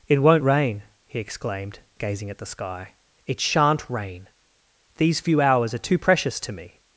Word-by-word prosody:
"It 145 -1 +4
won't 155 +2 +6
rain," 135 -7 +1 0.2
he 120 - -7
exclaimed, 100 -1 -8 0.2
gazing 100 -1 -6
at 100 - -11
the - - -12
sky. 95 0 -10 0.3
"It - - -5
shan't 150 -1 +3
rain! 95 -6 -8 0.7
These 160 -1 +2
few 160 -3 +2
hours 125 -4 +3
are - - -3
too 180 - +1
precious 185 -3 +2
to - - -6
me." - - -16
125 Hz, 170 wpm, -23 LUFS, 100-150 Hz, 0.7 s, won't